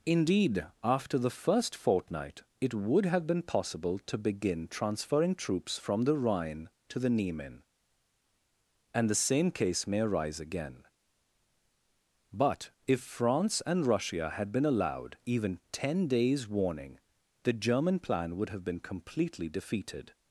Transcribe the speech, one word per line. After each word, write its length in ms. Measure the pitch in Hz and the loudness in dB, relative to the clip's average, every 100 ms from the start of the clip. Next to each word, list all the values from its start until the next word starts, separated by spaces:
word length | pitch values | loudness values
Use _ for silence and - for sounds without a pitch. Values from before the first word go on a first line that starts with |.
Indeed, 600 | - 170 156 202 180 95 73 _ | 4 4 6 4 4 2 -4 _
after 360 | 110 135 - 139 | 0 0 2 0
the 100 | 123 | 0
first 460 | - - 220 - | 0 2 2 2
fortnight 680 | - - 92 - 80 71 - _ _ | 0 2 2 2 -6 -6 -12 _ _
it 140 | 127 | -2
would 320 | 110 101 165 | 0 2 2
have 220 | 190 180 156 | 4 0 0
been 160 | 175 | -2
possible 560 | 175 104 - 85 87 95 | 0 -2 -2 -4 -2 -4
to 180 | - 113 | -4 -2
begin 500 | 107 101 101 82 82 | -2 0 -2 -2 -6
transferring 680 | - 107 110 - 147 175 | -4 -4 -4 0 2 2
troops 420 | 185 - 92 - - | -2 -2 -2 -2 -8
from 260 | - 104 | -2 0
the 140 | 123 151 | 2 2
Rhine 520 | 120 95 80 78 82 _ _ | 2 0 -2 -8 -12 _ _
to 80 | 127 | -2
the 120 | 127 | 2
Niemen; 540 | 113 95 78 69 62 _ _ _ _ _ _ _ _ _ _ _ _ _ | 2 0 -4 -10 -14 _ _ _ _ _ _ _ _ _ _ _ _ _
and 160 | 117 113 | 0 2
the 100 | 104 | 2
same 300 | - 135 180 | 2 2 2
case 340 | - 98 87 | 2 0 0
may 140 | - 104 | -2 0
arise 400 | 110 92 78 76 | 2 0 0 -6
again. 460 | 78 87 73 64 - _ _ _ _ _ _ _ _ _ _ _ _ _ _ | -6 -6 -6 -12 -20 _ _ _ _ _ _ _ _ _ _ _ _ _ _
But 380 | 98 139 - - _ - | 0 2 2 -10 _ 0
if 140 | 127 | 0
France 600 | - - 117 143 208 - - | -2 0 2 4 2 -2 -2
and 180 | 180 | 0
Russia 460 | 135 104 - 87 78 | 4 2 2 -4 -4
had 200 | - 104 | -4 -2
been 140 | 117 | 0
allowed 520 | 151 117 85 65 64 - - | 2 2 2 -2 -10 -10 -4
even 320 | 120 104 87 _ | -2 0 -4 _
ten 360 | - 139 175 170 | -4 -2 0 2
days' 400 | 123 123 139 107 | 4 4 0 -2
warning 520 | 104 92 76 67 65 _ _ _ _ | 0 0 -2 -10 -18 _ _ _ _
the 100 | - | -2
German 460 | 117 107 123 170 185 | 0 2 2 2 0
plan 380 | - 92 85 87 | 0 -2 -2 -4
would 120 | 107 | -4
have 140 | 104 | -4
been 160 | 92 87 | -6 -6
completely 680 | - 95 - 156 170 - 82 | -6 -10 -8 -4 -4 -4 -6
defeated. 640 | 95 - 110 - 71 64 _ _ | -6 -4 -6 -4 -12 -14 _ _